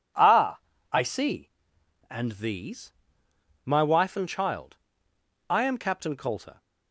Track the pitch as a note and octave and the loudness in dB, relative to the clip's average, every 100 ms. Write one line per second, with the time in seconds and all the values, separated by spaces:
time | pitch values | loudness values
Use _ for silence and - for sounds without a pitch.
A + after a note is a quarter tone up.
0 | _ - E3+ A3+ A2 - _ _ _ D3+ | _ 4 6 8 4 -4 _ _ _ -2
1 | E3+ - C#4+ F3 - _ _ _ _ _ | -2 -4 -4 -4 -10 _ _ _ _ _
2 | _ A#2 A#2+ G2+ A2 F#2+ A2+ A#3+ - _ | _ -6 -6 -4 -6 -6 -10 -12 -18 _
3 | _ _ _ _ _ _ - D3 D3+ D#3+ | _ _ _ _ _ _ -2 0 4 2
4 | F#3 G3+ F#3 - G3 F#2+ C2 - _ _ | 2 -4 -6 -4 -4 -4 -10 -20 _ _
5 | _ _ _ _ _ F#3+ C4 B3+ G3 F#3 | _ _ _ _ _ -2 0 -2 -4 -4
6 | D#3+ C3+ - G#2 - C2+ _ _ _ | -6 -4 -4 -6 -10 -20 _ _ _